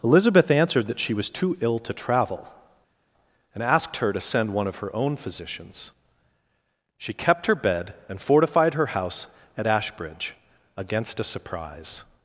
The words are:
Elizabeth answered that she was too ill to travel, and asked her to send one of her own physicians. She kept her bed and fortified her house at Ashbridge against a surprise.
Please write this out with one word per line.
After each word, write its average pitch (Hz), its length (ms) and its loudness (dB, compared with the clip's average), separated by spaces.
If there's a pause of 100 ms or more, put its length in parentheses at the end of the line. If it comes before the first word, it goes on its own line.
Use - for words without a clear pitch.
Elizabeth 185 460 6
answered 143 380 4
that 113 120 -6
she - 140 -2
was 104 160 -2
too - 320 -2
ill 117 180 0
to - 140 -8
travel, 120 540 -2 (1040)
and 107 100 -8
asked 139 340 2
her 104 160 0
to 95 80 -2
send 110 320 0
one 101 160 0
of 92 80 -6
her 101 180 -8
own 139 220 -2
physicians. - 760 -12 (1040)
She - 160 -10
kept - 340 0
her 214 100 2
bed 90 380 -2 (140)
and 92 120 -10
fortified 160 540 4
her 151 120 0
house 92 400 -4 (300)
at 110 100 -4
Ashbridge 104 680 -2 (420)
against 107 440 -4
a - 40 -4
surprise. 80 800 -10 (200)